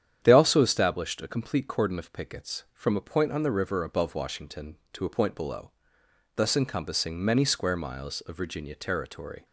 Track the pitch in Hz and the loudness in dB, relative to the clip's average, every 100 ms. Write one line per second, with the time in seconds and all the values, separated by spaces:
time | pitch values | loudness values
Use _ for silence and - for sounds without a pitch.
0 | _ _ - 131 156 160 120 - 92 87 | _ _ 10 10 10 4 4 4 2 0
1 | 82 - 71 117 - 143 - - 101 90 | -6 -8 -6 -6 -2 -4 -2 -2 0 -2
2 | - - - - - - - _ 120 104 | -8 -12 -10 -12 -12 -14 -14 _ 0 0
3 | - 156 151 147 151 98 95 95 80 90 | 0 0 0 0 0 0 0 -2 0 0
4 | 85 80 69 - 73 - 76 80 _ - | 0 -2 -6 -8 -12 -12 -12 -14 _ -6
5 | 90 - 104 - 76 60 - _ _ _ | -4 0 -2 -2 -6 -6 -12 _ _ _
6 | _ _ _ - 107 143 131 95 80 80 | _ _ _ -2 0 0 0 -4 -4 -4
7 | 80 82 101 120 139 - 92 90 73 65 | -4 -2 0 2 2 0 -2 -2 -4 -8
8 | 71 - - 85 85 82 73 76 - 90 | -8 -10 -12 -8 -8 -6 -10 -10 -4 -4
9 | 71 - - - _ | -6 -12 -12 -14 _